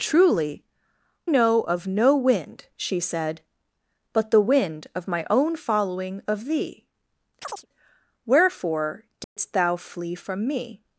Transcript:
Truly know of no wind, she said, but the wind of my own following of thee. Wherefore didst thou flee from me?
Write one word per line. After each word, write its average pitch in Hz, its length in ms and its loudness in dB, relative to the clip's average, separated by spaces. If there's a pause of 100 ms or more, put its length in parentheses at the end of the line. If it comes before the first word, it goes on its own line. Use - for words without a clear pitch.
Truly 220 600 2 (640)
know 233 340 4
of 175 240 -4
no 220 320 2
wind, 226 580 0
she - 240 -4
said, 160 440 -4 (720)
but 220 160 0
the 214 100 8
wind 196 540 0
of 175 120 -4
my 170 220 -4
own 302 280 2
following 190 720 -4
of 214 200 -4
thee. 277 400 -4 (1400)
Wherefore 202 800 0 (160)
didst - 320 -14
thou 175 240 2
flee 175 400 -8
from 196 320 -6
me? 208 360 -6 (140)